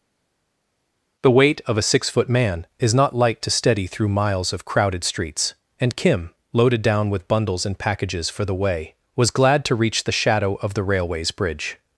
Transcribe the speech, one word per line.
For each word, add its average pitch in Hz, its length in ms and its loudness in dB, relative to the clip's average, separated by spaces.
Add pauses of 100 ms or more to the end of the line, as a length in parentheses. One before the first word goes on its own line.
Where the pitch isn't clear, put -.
(1200)
The 139 100 6
weight 139 340 4
of 110 100 0
a 107 60 0
six - 260 0
foot - 200 0
man 107 360 0 (140)
is 113 160 0
not 135 200 2
light 120 280 0
to - 80 -6
steady 104 380 0
through 107 200 -2
miles 101 440 0
of 95 120 -10
crowded 98 380 0
streets, - 520 -6 (260)
and 123 160 0
Kim, 92 340 0 (220)
loaded 117 280 4
down 104 300 2
with 98 160 -4
bundles 101 400 -2
and 95 100 -4
packages 95 520 -4
for - 160 -6
the 95 100 -2
way, 92 400 -4 (220)
was 120 140 2
glad 135 340 4
to 127 100 0
reach 110 300 -2
the 110 80 -2
shadow 98 500 0
of 101 120 -4
the 101 100 -2
railways 87 480 -2
bridge. 80 460 -6 (180)